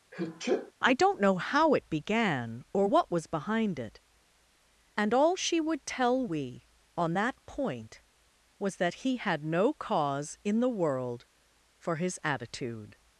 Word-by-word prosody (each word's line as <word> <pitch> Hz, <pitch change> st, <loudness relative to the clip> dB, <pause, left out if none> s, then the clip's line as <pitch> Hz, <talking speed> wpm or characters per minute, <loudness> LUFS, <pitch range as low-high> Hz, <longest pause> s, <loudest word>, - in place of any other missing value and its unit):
I 255 Hz, -, +8 dB
don't 380 Hz, +8 st, +4 dB
know 195 Hz, -1 st, +5 dB
how 285 Hz, -, +4 dB
it -, -, -1 dB
began 150 Hz, -, -1 dB
or 200 Hz, +1 st, +3 dB
what 330 Hz, +12 st, +4 dB
was 170 Hz, -3 st, -1 dB
behind 210 Hz, +3 st, -1 dB
it; 115 Hz, -5 st, -10 dB, 1.0 s
and 210 Hz, +1 st, +1 dB
all 305 Hz, +8 st, +5 dB
she 345 Hz, -3 st, +1 dB
would 320 Hz, -2 st, -2 dB
tell 250 Hz, 0 st, +1 dB
we 145 Hz, -, -6 dB, 0.3 s
on 170 Hz, 0 st, 0 dB
that 210 Hz, +7 st, 0 dB
point 125 Hz, -, -7 dB, 0.6 s
was 195 Hz, -3 st, -3 dB
that 180 Hz, +7 st, -2 dB
he 260 Hz, -1 st, +2 dB
had 160 Hz, -9 st, -2 dB
no 175 Hz, -, +3 dB
cause 145 Hz, -, -2 dB
in 210 Hz, +2 st, +1 dB
the 250 Hz, -, +3 dB
world 130 Hz, -, -2 dB, 0.5 s
for 170 Hz, -1 st, -3 dB
his 180 Hz, +2 st, -3 dB
attitude. 115 Hz, -6 st, -5 dB
190 Hz, 145 wpm, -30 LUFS, -, 1.0 s, I